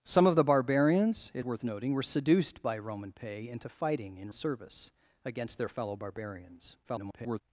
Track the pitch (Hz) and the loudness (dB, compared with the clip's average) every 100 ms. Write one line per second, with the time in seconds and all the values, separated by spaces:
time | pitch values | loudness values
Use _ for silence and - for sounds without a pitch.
0 | - 185 185 160 143 139 127 139 147 180 | 4 6 8 8 6 4 4 4 6 6
1 | 220 214 - 127 127 117 120 104 123 135 | 4 0 -6 -6 -4 -4 -4 -4 -2 -2
2 | 127 147 139 185 160 - 123 110 107 104 | 0 0 4 4 2 -4 -4 -4 -6 -6
3 | 101 - 113 104 117 117 120 - 156 151 | -8 -10 -10 -8 -8 -10 -12 -4 -2 -2
4 | 98 95 101 - 160 123 98 - - _ | -6 -12 -12 -6 -6 -6 -10 -16 -18 _
5 | _ _ 131 120 117 - 113 - 107 101 | _ _ -10 -6 -8 -4 -4 -4 -6 -6
6 | 104 95 107 95 90 87 - - _ 117 | -8 -8 -10 -10 -14 -16 -18 -18 _ -8
7 | 101 - 120 110 _ | -8 -10 -6 -6 _